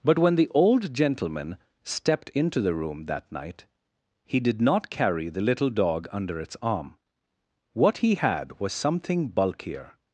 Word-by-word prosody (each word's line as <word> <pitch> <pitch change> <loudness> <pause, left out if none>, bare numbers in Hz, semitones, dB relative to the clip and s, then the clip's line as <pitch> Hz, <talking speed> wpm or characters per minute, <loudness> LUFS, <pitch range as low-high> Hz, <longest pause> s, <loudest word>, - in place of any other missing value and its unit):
But 160 +1 +5
when 175 0 +5
the 165 -1 +4
old 210 - +4
gentleman 90 - -1 0.3
stepped 155 -1 -1
into 145 -1 0
the 95 -4 +1
room 80 -1 -6
that - - -6
night - - -11 0.6
he 130 - 0
did 120 -2 0
not - - +3
carry 80 0 -1
the 95 +3 -5
little 125 +5 +1
dog 85 -8 0
under 95 -5 -5
its 80 - -10
arm; 105 -12 -4 0.8
what 215 - +4
he 225 -3 +3
had 195 - -1
was 100 -1 -3
something 170 0 -1
bulkier. 95 -3 -3
120 Hz, 160 wpm, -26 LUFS, -, 0.8 s, But